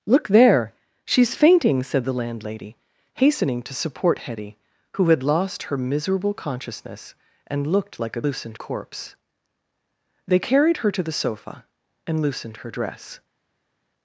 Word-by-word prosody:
"Look 265 +8 +3
there! 230 +5 +6 0.3
She's 250 -2 +3
fainting," 305 - +5
said 135 -1 -2
the 130 - -2
landlady, 110 -3 -7 0.4
hastening 260 - +2
to 135 - -10
support 160 +5 -1
Hetty, 105 -4 -10 0.4
who 190 -4 +1
had 160 -5 +4
lost 165 +7 -1
her 140 - -4
miserable 150 +10 -1
consciousness 130 - -9 0.3
and 145 0 -3
looked 200 +4 -1
like 115 -1 -5
a 120 - -4
loosened 115 -6 -5
corpse. - - -9 1.1
They 180 0 +3
carried 295 - +3
her 210 -3 0
to 190 -1 -2
the 160 -2 -6
sofa 110 -7 -5 0.4
and 160 -1 -1
loosened 115 -6 -4
her - - -11
dress. - - -8
150 Hz, 140 wpm, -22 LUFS, 125-200 Hz, 1.1 s, there